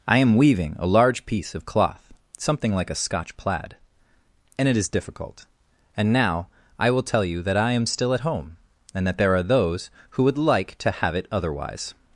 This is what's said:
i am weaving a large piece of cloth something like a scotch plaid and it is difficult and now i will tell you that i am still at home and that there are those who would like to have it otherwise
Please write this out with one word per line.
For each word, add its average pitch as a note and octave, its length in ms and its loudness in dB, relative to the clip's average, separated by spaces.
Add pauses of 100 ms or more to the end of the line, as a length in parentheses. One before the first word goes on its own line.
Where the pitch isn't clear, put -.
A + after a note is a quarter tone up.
i A2+ 100 4
am B2+ 180 4
weaving G#2 440 4
a F2 80 -2
large A#2 400 2
piece - 260 -6
of - 140 -10
cloth - 440 -2 (240)
something C#3 380 -2
like F#2 160 -2
a D#2+ 60 -6
scotch - 420 -6
plaid - 380 -6 (840)
and C3+ 100 0
it B2+ 80 2
is G2+ 140 0
difficult - 560 -8 (500)
and G#2+ 160 0
now F#2 380 0 (300)
i A#2 100 2
will B2+ 140 0
tell A#2 200 0
you F2 200 -2
that F#2+ 140 0
i A2+ 160 0
am A#2+ 120 0
still B2 300 -2
at B2 60 -4
home F#2 360 -6 (380)
and F#2 100 -2
that F#2 140 -2
there G2 160 4
are F#2 80 2
those F#2 480 0 (200)
who - 120 0
would C3+ 160 2
like C#3 400 0
to A2 120 -2
have F2 220 -2
it F2+ 180 -4
otherwise D#2+ 600 -6 (220)